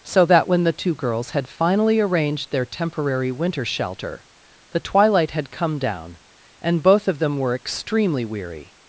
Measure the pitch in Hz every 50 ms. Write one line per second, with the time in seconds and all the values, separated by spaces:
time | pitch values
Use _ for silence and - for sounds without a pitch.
0 | _ - - 190 175 151 180 165 - - 180 175 175 165 160 - - 185 156 -
1 | - 123 113 113 123 - - 151 131 - - - 165 175 190 208 220 220 220 220
2 | 214 190 180 165 151 147 151 147 - - - 131 123 - - - 170 165 - -
3 | 147 143 131 131 131 127 127 127 165 185 175 143 120 - - - 117 92 95 -
4 | - 85 73 - - _ _ _ _ _ - _ _ _ - 165 - - - 196
5 | 208 220 208 180 160 - - 160 143 - - - 175 160 156 143 139 113 98 85
6 | 80 87 87 - _ _ _ _ _ - _ _ - 170 175 165 139 185 196 208
7 | - 196 160 135 160 147 147 139 135 127 123 127 _ - - - - - 214 220
8 | 214 185 151 127 117 107 107 104 92 87 82 76 69 - _ _ _